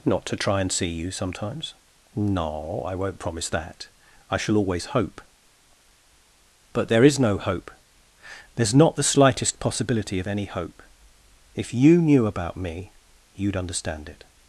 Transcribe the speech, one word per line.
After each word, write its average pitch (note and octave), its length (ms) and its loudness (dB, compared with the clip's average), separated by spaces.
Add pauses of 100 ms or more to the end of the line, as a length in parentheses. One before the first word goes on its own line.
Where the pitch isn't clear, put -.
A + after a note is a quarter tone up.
"Not G2 240 0
to - 80 -4
try G2 260 -2
and F#2+ 100 -2
see - 160 -2
you E2+ 240 -6
sometimes? G#2 640 -8 (400)
No, E2+ 720 -2
I F#2 80 -6
won't F#2 240 -6
promise E2 300 -6
that. - 400 -8 (420)
I G2+ 60 -2
shall G#2+ 200 0
always F#2 400 -2
hope" F#2+ 240 -4 (1500)
"But A2+ 140 -2
there A2+ 160 4
is C#3+ 160 6
no G#2+ 180 2
hope. F2+ 320 -6 (880)
There's A2+ 180 0
not D3+ 220 6
the C#3+ 80 -2
slightest - 560 2
possibility A2 580 -2
of F#2 100 -4
any G2+ 200 -4
hope. - 360 -10 (720)
If A2+ 200 -8
you D#3 280 8
knew C#3+ 260 6
about F2+ 280 -4
me, F2+ 380 -8 (400)
you'd G2 240 -4
understand E2+ 500 -6
it." D#2 160 -20 (240)